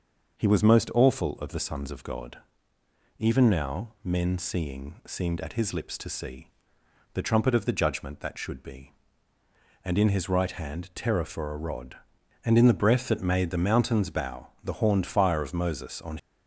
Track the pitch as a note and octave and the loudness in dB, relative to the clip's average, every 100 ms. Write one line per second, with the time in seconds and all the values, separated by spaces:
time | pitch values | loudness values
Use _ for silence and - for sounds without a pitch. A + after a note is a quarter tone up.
0 | _ _ _ _ G#2 G2+ G#2+ A#2 - A#2+ | _ _ _ _ 2 6 8 6 4 4
1 | C3 B2 D#2+ - D2+ E2 - C#2+ C#2+ C#2 | 4 4 -4 -4 -6 -6 -6 -6 -6 -8
2 | - B1 B1 - _ _ _ _ _ _ | -8 -8 -8 -16 _ _ _ _ _ _
3 | _ _ A2 A2+ B2 F2 C#2 D2 A2 _ | _ _ 0 4 4 4 0 -4 -8 _
4 | F#2 F2+ F2 F2+ - F#2 D2+ C2+ C#2 D#2+ | -2 0 0 -2 -4 -4 -4 -8 -12 -14
5 | - - F2 E2 E2 - G#2 F2 - - | -16 -6 -2 -2 -4 -4 -4 -4 -6 -10
6 | E2+ - C2+ C2 - _ _ _ _ _ | -10 -8 -10 -12 -18 _ _ _ _ _
7 | _ - - A2 A#2 A#2 G#2+ G2+ D#2 - | _ -6 0 2 4 2 0 0 0 -2
8 | C#2 D2 D2+ - - C#2 C#2+ C2 C#2 _ | -10 -8 -10 -8 -10 -10 -12 -14 -18 _
9 | _ _ _ _ _ _ _ _ F#2 F2+ | _ _ _ _ _ _ _ _ -2 2
10 | G#2+ G2 F#2 F#2 F#2 - D2 D#2 F2+ - | 4 2 0 0 0 -4 -6 -6 -10 -6
11 | B2 G2+ D#2 - D2+ D2+ D#2+ B1+ B1+ - | -2 0 -2 -6 -6 -6 -6 -6 -10 -18
12 | _ _ _ _ A#2+ A#2 B2 F#2+ G#2 B2 | _ _ _ _ 4 6 6 6 4 2
13 | - A2+ F2+ F#2 F2+ F2 F#2+ A2+ A#2 A2+ | 0 -2 2 2 0 0 2 2 2 0
14 | F2+ D#2+ C2 B1 - _ F#2+ F2+ A2 G2 | 0 -4 -6 -10 -16 _ -10 -2 2 2
15 | F2+ - F#2+ D#2+ C#2 E2+ F2 D#2 C2 - | 0 2 2 2 -2 -2 -2 -4 -10 -10
16 | E2+ D#2 _ _ | -10 -10 _ _